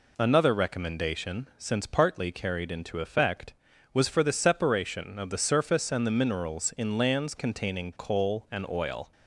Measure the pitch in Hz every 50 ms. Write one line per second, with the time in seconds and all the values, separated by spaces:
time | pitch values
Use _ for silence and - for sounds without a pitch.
0 | _ _ _ - 117 113 135 160 156 139 113 101 95 87 - 92 87 82 82 80
1 | 85 80 78 - - 92 90 110 135 - _ _ - - 120 104 101 - - -
2 | 156 180 - - 92 90 - - - 95 90 85 87 85 87 82 82 - - 85
3 | 80 - - 151 147 98 87 - - - - _ _ _ _ - _ _ _ 131
4 | 135 - - 165 151 147 - - - 175 170 - 170 143 113 98 90 - - 92
5 | - 95 98 101 98 92 92 90 - - 143 151 147 - 170 151 - - 143 120
6 | 117 113 110 120 131 127 104 90 87 80 78 80 - - - - 113 107 104 110
7 | 123 127 131 139 147 156 - - - 120 107 - - 98 95 92 87 90 - -
8 | - - 107 98 98 98 104 110 - _ 117 101 95 - - 85 82 69 62 58
9 | - _ _ _ _